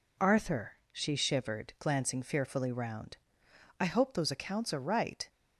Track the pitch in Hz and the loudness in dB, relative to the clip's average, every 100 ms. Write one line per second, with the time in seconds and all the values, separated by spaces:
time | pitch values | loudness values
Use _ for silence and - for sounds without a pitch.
0 | _ _ 190 214 - 135 92 - _ - | _ _ 6 6 4 -2 -4 -14 _ -6
1 | - 143 - 135 117 110 - - 160 139 | -2 0 2 0 0 -6 -8 -6 0 0
2 | 127 131 131 151 131 139 127 123 117 110 | 0 -4 -2 -2 0 -2 -2 -2 -4 -6
3 | - - _ _ _ - - _ 180 185 | -10 -16 _ _ _ -20 -20 _ 0 2
4 | 262 - 151 139 - 202 233 143 131 226 | 2 2 -2 -4 -4 -4 -2 -4 0 0
5 | - - - _ _ | 0 -6 -12 _ _